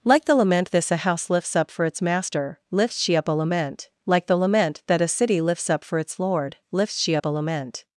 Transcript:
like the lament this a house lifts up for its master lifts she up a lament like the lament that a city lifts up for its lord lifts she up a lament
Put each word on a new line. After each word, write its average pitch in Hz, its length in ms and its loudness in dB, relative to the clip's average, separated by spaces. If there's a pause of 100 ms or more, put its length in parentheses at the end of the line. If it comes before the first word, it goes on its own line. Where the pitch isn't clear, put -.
like 277 220 4
the 311 80 4
lament 180 400 2
this 175 220 0
a 170 40 0
house 170 320 -2
lifts 175 280 0
up 160 120 0
for - 160 -2
its - 160 -4
master 170 600 -2 (100)
lifts 208 300 0
she 170 160 2
up 156 100 0
a 160 60 0
lament 156 560 -2 (160)
like 180 220 2
the 180 100 4
lament 185 500 0
that 170 140 2
a 170 80 2
city 220 320 0
lifts 170 280 -2
up 156 140 0
for 165 160 -4
its - 220 -8
lord 175 340 -2 (160)
lifts 190 300 -2
she 160 160 0
up 147 100 -2
a 156 60 -2
lament 151 560 -4 (140)